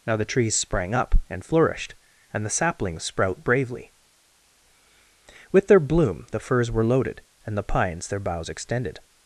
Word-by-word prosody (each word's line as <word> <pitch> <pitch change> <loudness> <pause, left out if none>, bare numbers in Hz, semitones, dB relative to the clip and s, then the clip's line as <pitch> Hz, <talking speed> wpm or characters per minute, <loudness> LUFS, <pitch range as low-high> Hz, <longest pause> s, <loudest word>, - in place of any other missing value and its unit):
Now 115 - +1
the 105 -1 -1
trees 110 -2 +1
sprang 100 -2 0
up - - 0
and 95 0 -9
flourished, 160 -1 +1 0.4
And 105 - -3
the - - -4
saplings 105 - -1
sprout 95 -2 -1
bravely. 125 -1 0 1.6
With 195 +1 +6
their 205 -2 +10
bloom 155 -3 +1
the 110 - -3
firs 120 +1 0
were 110 0 +1
loaded, 125 -1 +1 0.2
And 105 -2 -7
the 100 - -1
pines 90 +1 -2
their 100 - -4
boughs 85 -5 -5
extended. 115 +10 -6
110 Hz, 160 wpm, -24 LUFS, 100-130 Hz, 1.6 s, their